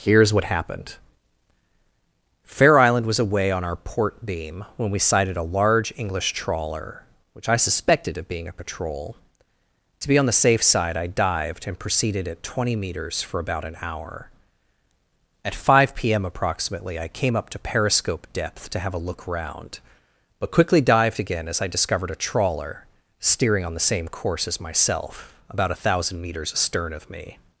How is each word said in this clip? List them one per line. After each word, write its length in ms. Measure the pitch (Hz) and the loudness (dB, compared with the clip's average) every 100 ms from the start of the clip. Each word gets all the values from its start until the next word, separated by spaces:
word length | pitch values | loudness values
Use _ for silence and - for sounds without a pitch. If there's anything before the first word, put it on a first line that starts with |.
Here 220 | 101 107 | 8 8
is 100 | 104 | 8
what 120 | 104 | 4
happened: 500 | - 87 - 92 - - _ _ _ _ _ _ _ _ _ _ _ _ _ _ _ | 2 -4 -4 -10 -12 -18 _ _ _ _ _ _ _ _ _ _ _ _ _ _ _
Fair 320 | - 139 147 | 6 8 8
Island 260 | 123 120 | 8 4
was 140 | 113 110 | 0 0
away 320 | 107 101 98 | 2 2 2
on 120 | 92 | 0
our 120 | 87 | -2
port 500 | 87 - - 104 - | -6 -6 -2 -2 -2
beam 400 | 107 87 78 85 101 | -8 -8 -8 -12 -14
when 140 | - 110 | -4 -2
we 80 | 101 | 0
sighted 400 | - 101 95 87 | 2 2 2 -2
a 160 | 82 | -2
large 400 | 95 104 113 110 | 2 4 4 0
English 380 | - 107 90 - | -8 -6 -2 -4
trawler, 720 | - - 80 78 78 52 - _ _ _ | -4 -4 -4 -4 -8 -10 -16 _ _ _
which 140 | - - | -8 0
I 80 | |
suspected 640 | 117 - - - 165 - 82 | 2 2 0 2 2 0 -6
of 100 | 90 | -8
being 200 | 85 82 | -8 -8
a 60 | |
patrol. 640 | - - - 82 73 85 - _ _ _ _ _ _ _ _ | -12 -14 -8 -6 -6 -10 -14 _ _ _ _ _ _ _ _
To 80 | 139 | 2
be 100 | 139 | 4
on 80 | |
the 60 | 131 | 4
safe 320 | - 127 113 | 4 4 4
side, 340 | - 101 85 85 | 4 2 0 -4
I 80 | |
dived 600 | 87 95 95 85 78 - - | -4 0 0 0 -4 -6 -10
and 100 | 85 | -8
proceeded 500 | 104 - 113 98 85 | -4 -2 0 -2 -6
at 140 | 82 | -8
twenty 340 | - - 123 | -8 -4 -2
metres 460 | 110 95 87 80 - | -2 -4 -6 -6 -8
for 180 | - 90 | -4 -6
about 240 | 82 80 | -4 -4
an 120 | 80 80 | -6 -8
hour. 520 | 85 80 78 - - _ _ _ _ _ _ _ _ _ _ _ | -8 -8 -10 -14 -16 _ _ _ _ _ _ _ _ _ _ _
At 80 | - | -8
five 400 | - - 135 135 | -2 4 6 6
P 220 | - 117 | 2 0
M 100 | 107 | 0
(approximately) 720 | 92 - 90 82 - 90 95 82 | 0 -4 -4 -4 -6 -6 -8 -8
I 80 | 82 | -8
came 280 | - 131 | -2 0
up 160 | 113 - | 0 -4
to 80 | - | -12
periscope 680 | - 117 107 - - 82 - | -4 0 2 2 0 -6 -6
depth 380 | 92 78 - - | -8 -8 -10 -8
to 80 | 95 | -4
have 160 | 92 | -4
a 100 | 90 | -4
look 220 | 87 87 - | -6 -8 -6
round, 540 | 85 78 76 82 - _ _ _ _ _ _ | -6 -6 -12 -14 -18 _ _ _ _ _ _
but 100 | 104 | 0
quickly 320 | - 165 175 | 4 6 6
dived 380 | 127 113 113 - | 6 4 4 0
again 280 | 101 85 80 | -4 -4 -4
as 140 | 85 | -4
I 60 | 95 | -4
discovered 420 | - - 95 90 | -2 0 0 -2
a 120 | 80 | -6
trawler, 680 | - 120 98 76 73 - - _ _ _ | -4 0 0 -2 -8 -12 -18 _ _ _
steering 440 | - - 120 101 | -2 2 2 2
on 120 | 87 | -2
the 140 | 82 - | -2 0
same 180 | 101 82 | 0 -4
course 400 | - 104 82 - | -4 -4 -2 -4
as 120 | - | -6
myself, 760 | 80 - - 82 78 - - - _ | -4 0 2 0 -4 -12 -18 -20 _
about 180 | 101 92 | -2 -2
a 120 | 87 | 0
thousand 400 | 107 92 85 87 | 0 0 0 -6
metres 280 | 87 82 78 | -8 -6 -6
astern 400 | - - 92 85 | -2 -2 -2 -4
of 160 | 78 - | -10 -12
me. 300 | 85 - - _ _ | -14 -14 -18 _ _